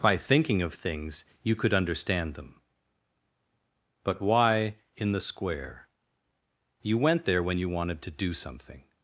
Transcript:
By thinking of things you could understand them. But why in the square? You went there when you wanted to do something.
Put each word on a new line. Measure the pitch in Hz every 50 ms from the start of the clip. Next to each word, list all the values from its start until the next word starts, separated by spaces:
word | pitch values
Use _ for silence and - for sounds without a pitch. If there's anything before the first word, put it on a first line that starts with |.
By | - 107 98
thinking | 85 - - 135 151 156 - 110 92 87
of | 80 -
things | - - 92 80 76 78 78 76 - - _ _ _ _
you | 110 113
could | - - 107 101
understand | 95 95 90 87 - - - 95 87 85 80 73
them. | 85 - - - _ _ _ _ _ _ _ _ _ _ _ _ _ _ _ _ _ _ _ _ _ _ _ _ _ _ _ _ _ _
But | 98 95 -
why | 98 101 113 120 120 113 110 110 107 107 107 _ _ _ _
in | - 110 104
the | 101
square? | 95 - - - - 98 92 82 71 65 64 62 - - _ _ _ _ _ _ _ _ _ _ _ _ _ _ _ _ _ _ _
You | - 107 110
went | 113 135 156 170 170 -
there | - 92 90 87
when | 90 90
you | 90 90
wanted | 90 87 85 85 87 85 76 -
to | -
do | 76 - 98 90
something. | 85 - - 73 65 - - - - 67 - _ _ _